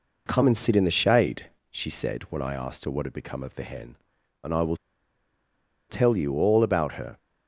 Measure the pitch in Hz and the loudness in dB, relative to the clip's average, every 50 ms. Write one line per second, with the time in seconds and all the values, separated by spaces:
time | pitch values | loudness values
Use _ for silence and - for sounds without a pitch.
0 | _ _ _ _ _ - - 127 135 135 117 - - - 104 101 95 87 - - | _ _ _ _ _ -2 0 4 4 4 4 4 2 2 4 4 2 4 2 2
1 | - - 113 120 98 65 - - - - _ _ _ _ - - - 80 - - | 4 4 4 4 4 2 -2 -8 -14 -18 _ _ _ _ -10 -8 -6 -4 -2 -2
2 | - 57 52 - - - - 76 67 65 69 67 64 64 - - - - 67 71 | -2 -4 -4 -6 -10 -8 -6 -6 -4 -4 -4 -6 -6 -8 -8 -6 -6 -4 -4 -4
3 | 69 69 62 67 - - - 65 67 65 - - 67 - 67 62 58 60 - _ | -4 -4 -8 -10 -12 -10 -10 -8 -8 -10 -10 -10 -10 -10 -10 -12 -12 -14 -18 _
4 | _ _ _ _ _ _ _ _ - 78 80 82 82 80 82 - _ _ _ _ | _ _ _ _ _ _ _ _ -4 -2 0 0 2 0 -2 -4 _ _ _ _
5 | _ _ _ _ _ _ _ _ _ _ _ _ _ _ _ _ _ _ - - | _ _ _ _ _ _ _ _ _ _ _ _ _ _ _ _ _ _ -2 2
6 | 127 120 117 95 73 71 67 73 85 104 107 110 113 101 98 85 78 69 - - | 4 4 4 2 0 -2 0 2 2 4 6 4 4 4 2 0 0 -2 -4 -10
7 | 58 60 - _ _ _ _ _ _ | -12 -12 -14 _ _ _ _ _ _